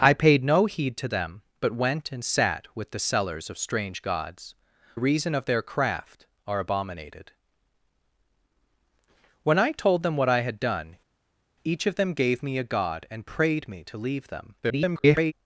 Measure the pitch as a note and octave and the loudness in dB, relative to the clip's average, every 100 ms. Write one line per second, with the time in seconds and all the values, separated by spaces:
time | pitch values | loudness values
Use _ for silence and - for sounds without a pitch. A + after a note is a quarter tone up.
0 | C3+ C#3+ D#3 C#3+ C3 D#3+ G#3 - C3+ A#2+ | 6 6 6 6 4 2 2 0 -4 -4
1 | B2+ G2+ E2 G2 _ _ B2 A#2 B2 D#3 | -4 -4 -4 -10 _ _ -2 0 -2 -2
2 | - B2+ - - G#2+ D#2+ - - G#2+ G#2+ | -6 -8 -4 0 0 -2 -10 -12 -8 -6
3 | - A#2 G2 F#2+ - - - A2+ G2+ F#2 | -2 0 -2 -6 -10 -10 -4 -4 -4 -8
4 | G2 E2+ D#2+ F2 - - _ _ _ - | -4 -4 -6 -12 -20 -20 _ _ _ -2
5 | C3 D3+ E3 C#3+ - A#2 - - B2+ F2+ | 2 2 0 -2 0 -2 0 -2 0 -2
6 | - - _ _ - G2+ F#2 G2 G2 E2+ | -8 -20 _ _ -6 -4 0 -2 -2 -10
7 | D2+ D#2 - _ _ _ _ _ _ _ | -14 -16 -20 _ _ _ _ _ _ _
8 | _ _ _ _ _ _ _ _ _ _ | _ _ _ _ _ _ _ _ _ _
9 | _ _ _ _ D#3 D#3+ A#3+ G#3 G3+ F3+ | _ _ _ _ 2 4 2 2 4 4
10 | E3+ D3+ B2+ B2 A#2+ G#2+ B2+ F#2 D#2+ F2 | 2 2 4 2 0 -2 -2 -2 -6 -18
11 | _ _ _ _ _ _ D#3+ E3+ G#3 F#3 | _ _ _ _ _ _ -4 -2 -2 0
12 | F#3+ D3+ B2 B2 C#3 C3 B2 G#2+ F2 D#2+ | -2 2 2 2 -2 -4 -2 -2 -2 -6
13 | - A2 - - D#3+ D#3 - F#2 - A2 | -10 -14 -10 0 0 0 -6 -14 -12 -8
14 | A#2+ C#3 - D#2 - - A#2 C3+ F3+ E3+ | -6 -6 -8 -12 -12 -4 -2 0 0 4
15 | C#3+ D3+ D#3+ - | 6 6 2 -2